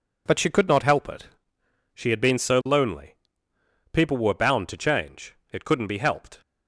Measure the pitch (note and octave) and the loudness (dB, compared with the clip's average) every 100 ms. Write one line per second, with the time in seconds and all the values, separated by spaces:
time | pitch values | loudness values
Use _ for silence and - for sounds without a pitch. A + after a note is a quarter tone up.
0 | _ _ - D#3 E3+ - F#3+ C#3 B2+ D3 | _ _ -4 -2 2 0 4 2 4 0
1 | - - - _ _ _ _ _ _ - | 0 -16 -20 _ _ _ _ _ _ -6
2 | A#2+ A2 B2+ B2+ - B2+ C3 C#3+ B2+ D#2 | -4 0 2 0 2 0 2 0 0 -4
3 | C#2+ _ _ _ _ _ _ _ _ - | -16 _ _ _ _ _ _ _ _ -2
4 | D#3 C3+ G#2+ F#2+ A#2+ B2+ F#2 F#2 D3+ C3+ | 0 0 0 2 0 0 -4 -6 -2 -2
5 | D2 - - _ _ F#2+ - D3+ G2+ G2+ | -4 -16 -20 _ _ -14 -2 -2 -2 -2
6 | C#3+ - - - _ _ | -2 -4 -12 -20 _ _